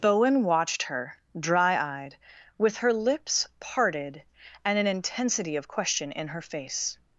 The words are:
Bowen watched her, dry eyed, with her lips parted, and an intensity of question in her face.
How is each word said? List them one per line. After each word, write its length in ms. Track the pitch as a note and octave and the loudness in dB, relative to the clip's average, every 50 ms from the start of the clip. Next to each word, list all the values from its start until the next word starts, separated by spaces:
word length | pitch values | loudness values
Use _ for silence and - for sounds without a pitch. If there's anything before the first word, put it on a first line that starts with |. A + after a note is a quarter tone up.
Bowen 420 | - G#3 G3+ G#3 A#3+ C4 C#4 C4+ A3+ | 4 4 4 6 4 4 4 4 4
watched 380 | F3+ E3 D#3+ E3+ - - - | 4 4 2 2 0 -4 -6
her, 340 | - - C#3+ B2 B2 C3 - _ _ _ _ E3 | -6 -4 -4 -6 -6 -8 -12 _ _ _ _ -6
dry 640 | D3 E3 E3+ F3+ F3+ F3+ F#3 - D3 D3 C#3 C#3 | 0 2 4 4 4 4 4 2 0 -2 -4 -8
eyed, 140 | C#3 C#3 - _ _ - - - - - _ | -10 -12 -14 _ _ -20 -20 -20 -20 -20 _
with 220 | - G#3 A3 G#3+ - | 2 2 2 2 2
her 160 | A#3+ B3 A#3 | 2 2 2
lips 520 | A3 A3 B3 C#4+ D#4 _ - - - - - _ _ | 2 2 0 0 0 _ -4 -2 -2 -2 -4 _ _
parted, 640 | - - - C4+ A#3+ G3 D#3 D3 C#3+ C#3+ C#3 D3 - _ _ _ - - - - _ | -16 -6 0 0 0 2 0 -2 -6 -8 -12 -14 -20 _ _ _ -20 -20 -20 -6 _
and 140 | G#3 G3+ G#3 | 0 0 2
an 80 | G#3 | 2
intensity 720 | G3+ F#3+ F#3 F3+ - - - B3+ A#3+ - - - D#3+ D3+ D3 | 2 0 -2 -4 -6 -4 -2 -2 0 0 -2 -2 -2 -4 -4
of 100 | C#3 - | -6 -4
question 420 | - - F#3 - - - D3+ C#3+ | -4 -4 -2 -2 -2 -4 -4 -6
in 160 | C#3+ - D#3 D3 | -8 -8 -8 -8
her 120 | D3+ E3+ | -8 -10
face. 560 | - - - D3+ C3 C3 - - - - - _ _ _ _ | -10 -8 -10 -10 -8 -8 -8 -6 -6 -6 -8 _ _ _ _